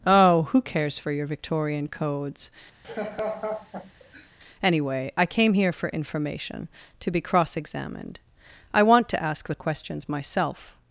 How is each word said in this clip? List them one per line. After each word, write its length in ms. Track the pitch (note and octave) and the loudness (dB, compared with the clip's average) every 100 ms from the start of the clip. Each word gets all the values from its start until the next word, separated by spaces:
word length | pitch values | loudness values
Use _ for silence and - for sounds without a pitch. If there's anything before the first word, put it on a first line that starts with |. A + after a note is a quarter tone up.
"Oh, 380 | F#3 G3 F#3 E3+ D3+ | 6 8 8 6 4
who 100 | C4 | 2
cares 360 | - E3 D3 - | 2 -2 -2 -4
for 140 | D#3 | -4
your 160 | D3 D3 | -4 -4
Victorian 600 | D3+ - D#3+ D3+ D3 D3 | -8 -4 -2 -2 -2 -6
codes! 640 | - D3+ C#3+ C#3+ - - - - _ - A3+ G3+ - G#3+ G3 G#3+ G#3+ - F#3 - _ - - - _ - _ | -4 -4 -4 -6 -8 -14 -18 -20 _ -12 -8 -8 -6 -6 -4 -6 -8 -10 -16 -16 _ -20 -20 -20 _ -20 _
Anyway, 500 | F#3+ D#3+ C#3+ C3 C3 - | 0 2 0 -4 -4 -2
I 100 | F3 | 0
came 280 | - A3 | 4 4
here 180 | G3 F#3 | 4 2
for 180 | - D#3+ | 0 -6
information, 800 | D#3+ D3 D3+ D3 D#3+ - - - - - _ | -4 -4 -4 -4 -6 -10 -10 -12 -16 -20 _
to 100 | - | -4
be 120 | E3+ | -4
cross 340 | - F#3 D#3+ E3 | 2 2 2 -4
examined. 640 | D3+ C#3+ C3+ - - - _ _ - - _ | -6 -10 -8 -10 -14 -16 _ _ -20 -20 _
I 100 | G#3 | 4
want 240 | G#3+ A#3+ G#3+ | 6 6 4
to 120 | - | -2
ask 260 | D#3 D3+ - | -2 -4 -6
the 80 | D3+ | -4
questions 540 | - D3+ - D3+ - | -4 -4 -6 -10 -6
myself." 680 | D3 C3+ G3 D#3 - - _ _ | -6 -2 -2 -2 -4 -18 _ _